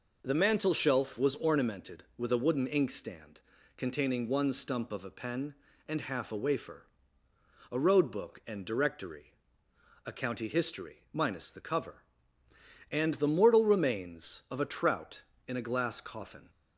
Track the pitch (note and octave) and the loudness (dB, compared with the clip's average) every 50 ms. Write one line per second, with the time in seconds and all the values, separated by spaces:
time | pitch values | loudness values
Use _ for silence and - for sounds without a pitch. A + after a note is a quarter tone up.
0 | _ _ _ _ - B2 C#3 D#3 F#3+ G#3+ A3 G#3 G3 F#3+ E3+ - - D3+ C3 C3 | _ _ _ _ -4 -2 2 2 4 4 2 2 2 2 2 4 4 6 4 4
1 | C#3 - - A2+ C3 C#3 C3 - D#3 D#3+ D#3 D3 B2+ A2+ G#2 F#2 - - F2+ - | 2 0 -2 2 2 2 2 2 2 2 2 4 2 0 -2 -6 -10 -14 -16 -16
2 | - _ _ - A#2+ A2+ B2 A#2+ A#2+ D#3+ D#3+ C#3 B2+ C3 D3+ D3 C#3 B2+ - - | -18 _ _ -6 0 0 2 2 2 2 2 2 -2 0 2 0 0 2 0 -4
3 | - A2 F2+ D#2+ D#2 D2+ - - _ _ _ _ _ _ _ - C3 B2+ B2 D3 | -6 -8 -10 -10 -16 -20 -20 -20 _ _ _ _ _ _ _ -4 -4 -2 -2 -2
4 | C#3 C3+ B2+ B2 A#2+ A2 C3 C#3 C#3+ C#3 B2+ - - - C3 A#2+ A2 - G#2+ F#2+ | 0 0 0 -2 0 0 0 2 2 0 0 -2 -2 -2 -2 -4 -2 -4 -6 -8
5 | F#2+ F#2+ - - - B2 B2 B2+ C#3 D3 C#3+ _ _ _ _ _ _ - D#3 D3 | -8 -12 -12 -10 -8 -6 -6 -6 -6 -8 -10 _ _ _ _ _ _ -6 -6 -6
6 | A#2 - C3+ B2 G#2+ - A2 G#2 A2+ C#3+ C#3+ - - - D#2 C#2+ - _ _ _ | -4 -4 -4 -4 -4 -4 -6 -4 0 0 0 0 -2 -10 -16 -16 -20 _ _ _
7 | _ _ _ _ _ _ _ _ _ _ _ _ - - - C3 C#3+ F3+ G3 G3 | _ _ _ _ _ _ _ _ _ _ _ _ -14 -6 -4 2 4 6 6 6
8 | E3 A#2 G2+ G2+ F2+ - - - _ - G#2+ G2+ F#2+ G2 A2 B2 C#3+ C#3+ - - | 4 4 -2 -6 -8 -8 -12 -16 _ -10 -8 -8 -4 -4 0 0 0 0 0 -4
9 | G2 F2 D#2 D2 - - _ _ _ _ _ _ _ _ _ _ _ _ - _ | -12 -10 -12 -14 -18 -20 _ _ _ _ _ _ _ _ _ _ _ _ -20 _
10 | _ A#2 - - C3+ A#2+ A2+ A#2 A#2 G#2+ - E3 D#3+ - - - F2 D2+ - - | _ -14 -8 -6 -4 -4 -4 -4 -6 0 0 2 2 2 -2 -2 -10 -12 -14 -20
11 | _ _ - D3+ D#3 B2 F#2+ E2 - - - - - - D#3+ D#3+ - E2+ - - | _ _ -4 -2 -2 -2 -2 -6 -10 -10 -12 -12 -8 -4 -4 -4 -4 -4 -16 -18
12 | _ _ _ _ _ _ _ _ _ _ - - - - - - - _ - D3+ | _ _ _ _ _ _ _ _ _ _ -20 -20 -20 -20 -20 -20 -12 _ -2 0
13 | D#3+ D#3+ C#3+ C3 D3 C#3+ D3+ E3+ G#3 A#3 A3+ A3+ A3+ G#3+ G#3 F#3+ D#3 C3 A2+ G2 | 0 0 0 2 2 2 4 6 8 8 8 8 6 6 4 4 4 2 0 -2
14 | F2+ F2 E2+ E2 - - - - _ _ C3 B2+ C#3+ - - - E3+ D#3+ A#2+ E2 | -6 -10 -12 -8 -8 -8 -8 -8 _ _ -2 -2 -2 -2 -2 0 2 2 2 0
15 | D#2+ - - - - _ _ _ _ - B2+ B2+ A2+ A#2 B2 B2+ B2 A#2 G#2+ - | -6 -14 -16 -18 -18 _ _ _ _ -6 -6 -6 -4 -2 -2 -2 0 -2 -4 -6
16 | - - - A2 G2 - - D2+ - F2+ _ _ _ _ _ | -8 -10 -10 -10 -12 -12 -14 -20 -20 -20 _ _ _ _ _